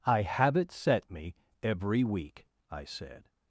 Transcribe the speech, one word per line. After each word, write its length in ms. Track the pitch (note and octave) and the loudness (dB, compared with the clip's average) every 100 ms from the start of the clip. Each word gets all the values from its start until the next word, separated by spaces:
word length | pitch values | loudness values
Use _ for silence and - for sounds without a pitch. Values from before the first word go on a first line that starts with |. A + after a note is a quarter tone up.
"I 180 | - A2+ | 4 2
have 340 | G2+ - C3+ D#3 | 2 2 4 4
it 140 | F3 | -2
set 400 | - - A2+ - | -2 2 2 0
me 240 | E2 E2+ - _ _ | -10 -10 -14 _ _
every 400 | A2+ F#2 G2+ A#2 | -4 -2 0 2
week," 440 | A#2+ G2+ D2 - _ _ _ | 2 0 -4 -14 _ _ _
I 140 | - | -12
said. 440 | - - - A#2+ _ _ _ | -12 -14 -14 -16 _ _ _